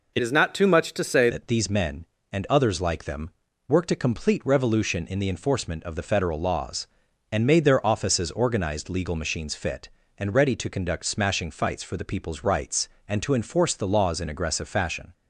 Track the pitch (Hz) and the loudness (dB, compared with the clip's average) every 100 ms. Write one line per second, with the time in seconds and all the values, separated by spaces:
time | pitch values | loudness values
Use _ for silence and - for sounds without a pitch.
0 | _ 120 120 147 175 - 196 165 - - | _ -4 2 2 2 4 4 4 2 -6
1 | 170 143 120 - - 117 95 101 82 71 | 2 4 4 2 -2 0 2 0 0 -4
2 | - _ _ 98 95 143 123 90 87 82 | -14 _ _ -8 2 4 4 2 -2 -2
3 | - 73 80 _ _ _ - 151 170 - | -6 -8 -10 _ _ _ 0 0 2 -2
4 | 131 107 - 196 - 139 127 110 104 90 | 0 0 0 0 2 2 4 2 0 -4
5 | 82 95 98 90 139 127 - 82 87 82 | -4 -2 -2 -2 -2 -2 -2 -8 -6 -8
6 | - 104 90 78 90 82 65 - - _ | -2 0 0 -2 0 -2 -4 -10 -12 _
7 | _ _ _ 107 120 165 147 131 107 107 | _ _ _ 0 4 4 6 4 2 0
8 | 98 - 82 - 123 113 80 76 - 92 | 0 -2 -2 0 0 0 -2 -4 -4 -4
9 | 87 82 78 85 78 - 85 65 - _ | -2 -4 -4 -6 -8 -6 -6 -6 -12 _
10 | _ _ 101 110 143 110 98 101 87 80 | _ _ 0 2 2 0 -4 -4 -4 -4
11 | - - 98 - 82 - 104 - - 90 | -4 0 0 0 -6 -4 -4 -4 -8 -8
12 | 85 98 - 78 98 85 67 - - _ | -6 -6 -6 -2 0 0 0 -4 -6 _
13 | - 104 - 131 104 170 175 - 95 107 | -6 -4 0 -2 0 0 0 0 0 2
14 | 92 80 82 76 82 - 85 104 87 - | 2 0 -6 -4 -4 -2 -2 -2 -2 -4
15 | - _ | -12 _